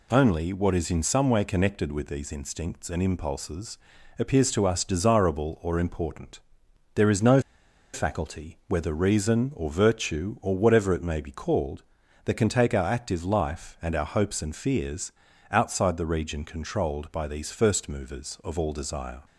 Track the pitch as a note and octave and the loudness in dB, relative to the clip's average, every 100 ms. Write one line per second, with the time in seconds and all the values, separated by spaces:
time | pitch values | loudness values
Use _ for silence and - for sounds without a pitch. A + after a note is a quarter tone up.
0 | _ A#2+ C3 D#2+ E2+ F#2+ G2 F#2 E2 F2 | _ 6 6 4 -2 2 2 2 2 0
1 | D#2 C3 C#3 A2+ G#2 F#2 G2 - D#2+ D2 | 2 2 4 2 2 2 0 0 -6 -4
2 | C#2 C#2+ C#2+ D2+ C#2+ - E2 - - F2 | -6 -8 -8 -10 -10 -6 -6 -8 -6 -2
3 | F#2+ F2+ D2+ C#2 - D#2 A#2 - _ - | 0 0 -4 -6 -8 -10 -10 -16 _ -20
4 | - - A#2 C3+ B2+ - G2 F2 - F2+ | -18 -6 2 4 4 2 0 0 -2 0
5 | A2 A2+ F2+ D2+ D2+ D#2 F2 E2+ F2 - | 4 4 4 0 -6 -6 -4 -2 -2 -2
6 | D#2+ - - - _ _ _ _ _ - | -8 -8 -18 -20 _ _ _ _ _ 2
7 | G#2+ G2 A#2 C3+ - _ _ _ _ - | 4 6 6 6 2 _ _ _ _ -4
8 | D#2+ - D#2+ - D#2 - _ F#2 D#2+ D#2 | -4 -4 -8 -10 -14 -18 _ -2 0 2
9 | F#2 G#2+ G2+ A2+ C3 C#3+ D#2 D#2 G#2+ A2+ | 4 4 4 2 0 -4 -4 4 4 4
10 | - D2+ F#2+ C3 F#2+ F#2 A2+ A2+ G2 E2+ | -4 -4 -6 -6 -4 4 6 6 4 0
11 | E2+ D#2 C#2+ - - C3 C#2 F2 _ _ | 0 -4 -6 -8 -2 0 -2 -10 _ _
12 | _ _ - - A2+ B2 A#2+ G#2+ F2 A#2+ | _ _ -6 0 2 4 2 2 0 -2
13 | - F2 F2 G#2 D2 E2 - - E2+ D#2 | -2 -4 0 0 0 -4 -12 -8 -4 -2
14 | D2 A2 G2+ - D#2 - C3+ B2 C#2 D#2+ | -2 -2 -2 -2 -8 -6 -2 -2 -2 -8
15 | - _ _ _ _ G#2 A#2 - G2 E2+ | -12 _ _ _ _ 0 0 0 0 0
16 | D#2+ D#2+ D#2 D2+ D2+ D#2+ D2+ G#2+ E2 D2 | -2 -2 -2 -8 -8 -10 -6 -4 -2 -4
17 | C#2 E2 D2+ D2+ D2+ - A2 F#2 - C#2 | -6 -6 -6 -8 -10 0 2 2 -4 -10
18 | C2+ - - - F#2+ E2 D#2 D2 C#2 D2 | -10 -12 -12 -12 -8 -4 -4 -4 -8 -8
19 | C2 B1 _ | -10 -14 _